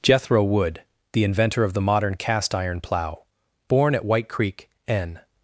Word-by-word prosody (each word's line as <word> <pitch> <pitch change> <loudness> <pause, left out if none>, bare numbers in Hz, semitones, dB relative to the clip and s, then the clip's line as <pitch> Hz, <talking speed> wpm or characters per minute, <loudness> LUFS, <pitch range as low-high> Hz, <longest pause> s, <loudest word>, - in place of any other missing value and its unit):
Jethro 130 -5 +5
Wood, 100 -5 0 0.3
the 110 - +3
inventor 110 +3 +2
of 100 -3 -2
the 100 - 0
modern 100 0 +1
cast 105 +2 -1
iron 90 -1 -4
plow, 85 -2 -5 0.4
born 140 +3 +4
at 120 - -1
White 110 +1 0
Creek, 100 -4 -4 0.2
N. 85 -6 -3
105 Hz, 165 wpm, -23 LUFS, 95-110 Hz, 0.4 s, Jethro